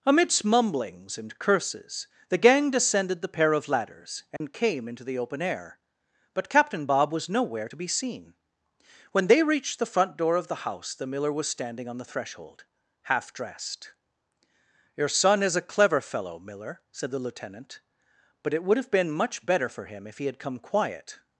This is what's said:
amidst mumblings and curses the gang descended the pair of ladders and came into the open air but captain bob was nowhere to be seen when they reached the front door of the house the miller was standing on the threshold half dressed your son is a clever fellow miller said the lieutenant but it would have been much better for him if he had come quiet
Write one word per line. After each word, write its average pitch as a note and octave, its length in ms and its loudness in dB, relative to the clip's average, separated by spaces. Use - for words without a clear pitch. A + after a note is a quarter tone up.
amidst D4+ 400 4
mumblings E3+ 760 0
and A2 180 -12
curses - 680 -2
the F3+ 100 0
gang C4+ 320 6
descended F#3+ 500 0
the F#3 60 -8
pair D#3+ 260 2
of D3+ 140 0
ladders - 560 -4
and D3+ 200 -10
came D#3 340 -2
into A#2+ 160 -12
the B2+ 160 -4
open C3+ 240 -4
air G2+ 340 -6
but - 160 -4
captain A#3+ 380 4
bob C#3+ 260 4
was D#3+ 160 -4
nowhere C#3 400 -2
to C#3+ 100 -14
be E3+ 120 -8
seen C3 460 -8
when F#3+ 140 2
they C4 160 8
reached D4+ 380 -2
the A3+ 80 -2
front F3+ 280 2
door E3 200 0
of F3 100 -2
the - 180 -8
house G2 300 -8
the C3+ 140 -8
miller C#3+ 260 -2
was D3+ 140 -4
standing A#2+ 400 -8
on A#2+ 100 -10
the B2 80 -10
threshold - 600 -10
half - 300 0
dressed - 600 -12
your C#3+ 120 0
son G3 340 4
is F3+ 140 0
a F3 120 -2
clever F3 320 4
fellow F2+ 380 -8
miller G2+ 420 -12
said - 180 -8
the C#3 80 -4
lieutenant A#2 640 -10
but D3 100 0
it D#3+ 80 0
would G3 160 2
have - 140 -4
been F3+ 180 2
much F3 380 -2
better D#3 240 2
for G2+ 160 -10
him G2+ 200 -12
if G#2+ 120 -16
he C#3+ 80 -4
had C3 120 -4
come B2+ 200 -8
quiet B2+ 640 -4